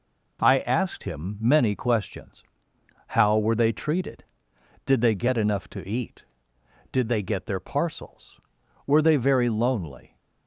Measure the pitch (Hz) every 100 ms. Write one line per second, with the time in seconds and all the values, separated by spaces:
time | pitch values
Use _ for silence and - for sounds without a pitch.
0 | _ _ _ _ 117 135 - 139 185 -
1 | - 76 87 104 110 151 117 104 123 117
2 | - - - - _ _ _ _ _ _
3 | _ 117 107 107 107 113 113 113 - 175
4 | - - - _ _ _ _ _ - 131
5 | 117 101 120 120 107 101 - 98 85 117
6 | 107 - _ _ _ _ _ _ _ 127
7 | 113 113 95 98 - 95 - 143 165 -
8 | - _ - - _ _ _ _ - 151
9 | 151 151 123 131 120 107 120 120 80 64
10 | - _ _ _